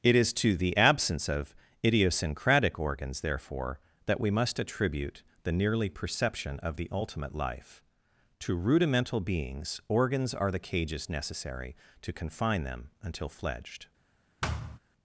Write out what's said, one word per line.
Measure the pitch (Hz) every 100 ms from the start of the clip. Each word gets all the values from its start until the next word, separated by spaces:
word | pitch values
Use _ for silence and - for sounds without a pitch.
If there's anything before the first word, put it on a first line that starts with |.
It | 120
is | 120 117
to | - 117 87
the | 90 101
absence | 120 151 - 78 -
of | 73 73 - _ _
idiosyncratic | 113 110 92 - 82 76 - 143 101 -
organs, | 76 69 67 65
therefore, | 80 69 - 67 64 67 _ _ -
that | 104
we | 107
must | 107 120 -
attribute | - - 95 73 71 - _ _
the | -
nearly | 87 104 113 101
perception | - 87 - 117 - - 69
of | 82
the | 78 85
ultimate | 95 110 80 69
life. | 76 65 64 - - _ _ _ _ _ _
To | -
rudimental | 90 95 160 165 123 123 117
beings, | 92 87 65 67 - - -
organs | 107 127 131 127
are | - 98
the | 90
cages | - 92 80 78 -
necessary | 78 - - 76 64 64 - - -
to | -
confine | - 80 - 113 101
them | 67 62 64 _
until | 95 - 78
fledged. | - 80 60 - - - _ _ _ _ _ - - - - _ _